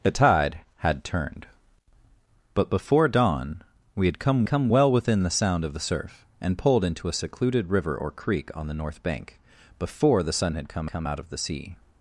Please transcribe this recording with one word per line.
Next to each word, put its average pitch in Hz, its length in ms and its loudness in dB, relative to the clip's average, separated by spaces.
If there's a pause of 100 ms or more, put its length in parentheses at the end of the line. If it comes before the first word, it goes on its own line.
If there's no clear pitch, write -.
The 98 80 4
tide 87 480 4 (180)
had 73 260 -2
turned; - 420 -6 (1080)
but 101 160 2
before 147 360 4
dawn 87 540 0 (340)
we 95 120 2
had 82 100 0
come 135 280 2
come 139 260 0
well 135 220 4
within 117 300 2
the 90 80 2
sound 90 340 0
of 76 100 -6
the 73 60 -8
surf - 460 -6 (160)
and 92 160 -2
pulled 127 260 4
into 87 240 -4
a 85 60 -2
secluded 123 560 -2
river 82 260 0
or 69 140 -6
creek - 460 -4
on 78 120 -6
the 76 60 -6
north 76 300 -8
bank, - 360 -6 (380)
before 101 460 2
the 78 100 -2
sun 85 220 -2
had 76 120 -6
come 78 220 -6
come 80 220 -6
out 73 140 -4
of 76 100 -16
the - 80 -10
sea. 76 380 -8 (240)